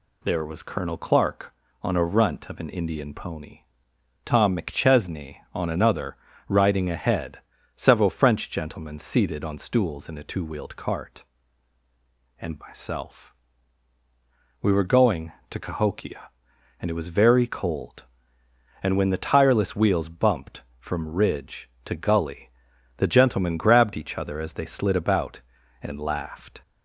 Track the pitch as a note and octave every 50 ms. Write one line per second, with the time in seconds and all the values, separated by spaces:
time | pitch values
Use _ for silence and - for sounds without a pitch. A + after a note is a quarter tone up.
0 | _ _ _ _ _ G#2 F2 D#2+ D#2 D#2 D#2+ - - - - G2 F#2 E2+ E2 -
1 | - - C#3+ C#3+ G2+ D#2 - _ - - _ _ _ _ _ _ - G2 F2+ F2+
2 | E2+ E2 F#2 A2 A2 F2+ D2 - - - - - E2+ D#2 - F2+ E2+ E2 D#2+ D2+
3 | C#2+ C#2+ D2 - - F2+ E2 D2+ D2 - - _ _ _ _ _ _ _ _ _
4 | _ _ _ _ _ - - A#2+ G#2+ G2 F#2 E2+ - - - - - C3 C3+ B2
5 | G2 F2 E2 D2+ C#2+ C2+ C#2+ - _ _ _ F2+ F2 E2+ D#2+ E2+ G#2+ A2+ F#2 D#2
6 | C#2 C#2 - _ _ _ - - _ - G2+ G2+ G2 G2+ G2 G2 F#2 F2+ E2+ -
7 | - A#2+ A2 D#2+ C2+ C2 - - _ _ _ _ _ _ _ - - C3+ B2 G#2+
8 | G#2+ F#2 - - - B2+ A2 G2 - - - F#2+ D#2+ D#2+ - E2+ D#2+ D2+ D2+ D2+
9 | - - - B2+ G#2 - D#2 D2 - D#2 D2+ D2 - - - A#2 G2+ E2 D2 C#2+
10 | - - D#2+ D2 D2+ - - G2 E2+ D#2 D#2 D2 C2+ C#2 - - - - G2+ D#2
11 | D2 - _ - _ _ _ _ _ _ _ _ _ _ _ _ _ _ _ _
12 | _ _ _ _ _ _ _ _ - E2 D#2+ - - - - - - - E2+ D2
13 | C2+ - - - - - _ _ _ _ _ _ _ _ _ _ _ _ _ _
14 | _ _ _ _ _ _ _ _ _ _ _ _ - G2+ G2 G2 F#2+ F2+ - B2+
15 | B2+ A#2+ F#2+ D#2+ E2 D#2+ - _ _ _ - - - - E2+ - G#2+ G#2 - -
16 | - - - - - - _ _ _ _ _ _ _ _ _ _ - E2+ E2 E2
17 | D#2+ F2 E2+ G2+ G#2+ A#2 B2 B2+ B2 A#2+ - - - F2 D#2 C#2+ B1+ - _ -
18 | - _ _ _ _ _ _ _ _ _ _ _ _ _ _ - - G2 F#2+ G2
19 | G2 G2 F#2+ F2+ - - - C#3+ C#3 C3+ B2+ A2 G2 - - F#2+ A2 G#2+ F#2 E2
20 | D#2+ D#2+ E2+ - - G#2+ F2 C#2 C2 - - - _ _ _ _ _ - F#2 E2
21 | D#2+ D#2 D#2+ F2+ G#2 G2 D#2 C#2+ C#2 - - - - _ _ _ _ - F2 D#2+
22 | - - G#2+ G#2 E2 C#2 C#2+ - - _ _ _ _ _ _ _ _ _ _ -
23 | G2+ F2 - B2 C3 B2 - G2 F#2 F2 E2 D#2 - G#2+ A#2 A#2+ A#2+ G#2+ - D#2+
24 | D#2 - - - D#2+ D#2 D2 D2+ D#2+ D#2 - - D#2+ - - - G2 G2+ F#2 F2+
25 | E2 - G2 F2 C#2 - - - _ _ _ _ _ _ _ _ - - C#2+ D2
26 | D2+ D2+ D2+ D2 C#2 - - - - - _ - _ _ _ _